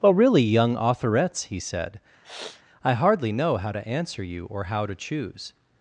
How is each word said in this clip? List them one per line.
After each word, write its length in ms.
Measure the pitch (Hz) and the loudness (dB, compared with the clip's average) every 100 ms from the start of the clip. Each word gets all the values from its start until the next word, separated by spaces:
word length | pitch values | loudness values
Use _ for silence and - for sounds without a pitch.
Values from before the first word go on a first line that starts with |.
"Well 140 | 202 | 6
really, 260 | 185 254 190 | 6 6 6
Young 360 | 113 113 117 120 | 4 4 4 2
Authorettes," 640 | 117 127 120 110 180 - | 0 0 0 0 0 -4
he 160 | - 95 | -8 -10
said, 400 | - 90 85 98 _ _ - - 87 - _ _ | -6 -6 -6 -10 _ _ -20 -16 -16 -18 _ _
"I 80 | 139 | -2
hardly 400 | 113 175 214 113 | 2 2 2 0
know 240 | 110 165 110 | -2 0 -2
how 160 | 104 | -2
to 160 | 101 107 | -6 -6
answer 340 | 135 170 - | -6 -6 -8
you 260 | 92 87 87 | -8 -10 -8
or 180 | 98 92 | -8 -4
how 200 | 107 104 | -4 -4
to 100 | 95 | -8
choose. 580 | - 151 101 - - _ _ _ | -8 -8 -8 -12 -20 _ _ _